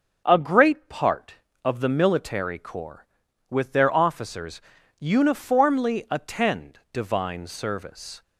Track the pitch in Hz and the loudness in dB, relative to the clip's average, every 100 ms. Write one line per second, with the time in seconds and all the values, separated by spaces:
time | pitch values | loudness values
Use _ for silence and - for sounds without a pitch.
0 | _ _ - 175 143 190 311 294 _ - | _ _ 2 2 4 6 6 2 _ 0
1 | 123 76 - - _ _ 127 123 131 135 | 0 0 -8 -20 _ _ -4 -2 -2 2
2 | 185 165 - 107 90 85 - 92 80 73 | 2 2 -2 -6 -6 -8 -10 -12 -12 -18
3 | _ _ _ _ _ 127 131 135 135 160 | _ _ _ _ _ -4 0 2 4 4
4 | 165 - 110 92 82 - _ _ _ _ | 2 -2 -12 -10 -12 -14 _ _ _ _
5 | 147 226 285 269 - 254 294 277 240 226 | 0 2 2 0 0 2 4 2 -2 -4
6 | - 151 - - 226 95 71 _ _ 123 | -6 -8 -6 -2 -2 -2 -10 _ _ -8
7 | 98 104 92 87 87 - 107 101 85 - | -2 -2 -2 -8 -10 -8 -6 -6 -10 -18
8 | - - _ | -18 -18 _